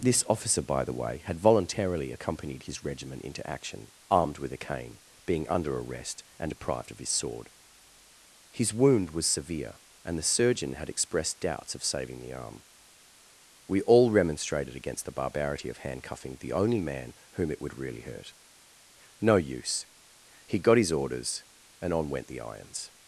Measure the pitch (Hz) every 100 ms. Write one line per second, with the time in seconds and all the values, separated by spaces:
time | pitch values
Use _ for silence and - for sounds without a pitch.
0 | 123 120 - 113 - - 73 67 62 62
1 | 58 65 - 82 107 110 87 - 95 85
2 | 67 60 - 78 76 65 - 71 78 65
3 | 65 65 - - - 69 - - 53 -
4 | - 95 73 71 67 65 - 67 60 53
5 | - - - 82 76 90 76 64 60 62
6 | 62 - - - 80 - - 62 - 55
7 | - - 67 57 - - - - - -
8 | - - - - - - 104 107 135 120
9 | 87 80 - - 69 80 57 - - -
10 | - 85 - - 120 120 69 67 80 -
11 | - 85 78 - 90 71 - 67 - 71
12 | 62 62 62 64 57 53 - - - -
13 | - - - - - - - 95 - 120
14 | 123 104 85 76 - 73 65 65 - 60
15 | - 64 65 73 71 71 62 60 - 64
16 | - - 65 65 64 67 107 117 80 67
17 | 62 - - - 80 - 71 60 65 58
18 | 58 50 50 - - - - - - -
19 | - - 110 101 69 64 - - - -
20 | - - - - - 104 95 117 92 76
21 | 67 62 60 - - - - - 90 85
22 | 76 69 58 64 57 52 50 - - -